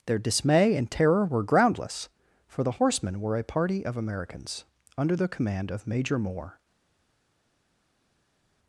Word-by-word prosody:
Their 115 -2 0
dismay 150 - +4
and 120 -8 -2
terror 160 - +4
were 120 - -1
groundless; - - +2 0.4
for 135 - -4
the 125 -1 -3
horsemen 105 - 0
were 110 +1 -2
a 115 - -3
party 175 - -2
of 120 0 -5
Americans, 100 -6 -7 0.3
under 155 +6 +1
the 185 0 0
command 100 - -4
of 105 +1 -9
Major 130 +5 -1
Moore. 95 -6 -7
120 Hz, 140 wpm, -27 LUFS, 105-160 Hz, 0.4 s, dismay